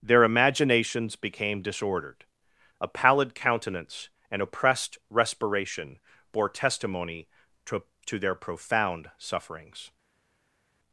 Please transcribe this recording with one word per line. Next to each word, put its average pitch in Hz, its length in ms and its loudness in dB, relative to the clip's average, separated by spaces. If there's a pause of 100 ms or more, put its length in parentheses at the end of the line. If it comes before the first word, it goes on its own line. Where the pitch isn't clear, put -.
Their 120 200 8
imaginations 120 920 2
became 104 460 -6
disordered 92 640 -6 (540)
a - 60 -2
pallid 135 480 4
countenance 98 720 -4 (220)
and 101 100 -4
oppressed - 580 0 (120)
respiration 101 880 -2 (320)
bore 104 180 0
testimony 87 760 -4 (380)
to - 180 -6 (220)
to 110 140 -6
their 95 160 0
profound 90 800 -4
sufferings. - 760 -10 (1040)